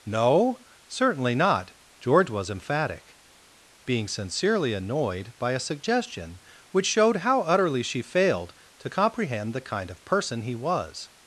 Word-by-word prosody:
"No?" 125 - +3 0.2
"Certainly 130 - +1
not!" - - +2 0.3
George - - +4
was 100 -2 -4
emphatic, 145 - -4 0.7
being 115 -5 -1
sincerely 115 - 0
annoyed 105 0 -4
by 125 0 -1
a 130 - -1
suggestion 160 - -3 0.3
which 190 0 +2
showed 215 +4 +5
how 260 +1 +3
utterly 175 - +2
she 125 +1 -3
failed 170 - +1 0.2
to - - -9
comprehend 185 - -1
the 130 -1 -8
kind 100 -5 -5
of 90 - -16
person 180 - -1
he 125 +2 -6
was. 165 +10 -4
130 Hz, 140 wpm, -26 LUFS, -, 0.7 s, showed